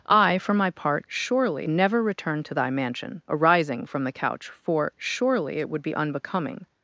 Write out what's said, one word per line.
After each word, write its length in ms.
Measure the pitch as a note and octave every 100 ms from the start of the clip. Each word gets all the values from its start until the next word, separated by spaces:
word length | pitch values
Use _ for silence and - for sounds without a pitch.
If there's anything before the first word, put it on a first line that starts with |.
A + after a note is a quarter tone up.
I 340 | - G#3+ F#3+ F#3
for 140 | -
my 180 | G3+ F#3+
part 360 | - D3+ D3 -
surely 600 | - - B3+ B3 D3 E3
never 340 | D#3+ G3 A#3
return 400 | A3 F#3+ E3 D3+
to 120 | D3+ D3
thy 160 | B2+
mansion, 500 | C3+ B2+ B2 - E3 -
arising 560 | D3 D#3+ F3 D3 A#2+
from 200 | - C#3+
the 80 | C3
couch; 360 | - C3 A#2 -
for 460 | - - D#3 D3 _
surely 640 | - - B3 B3 C#3+ D3+
it 100 | C#3+
would 140 | D3+
be 120 | D#3
unbecoming. 720 | - D3+ C#3+ - F#3+ D3 - - _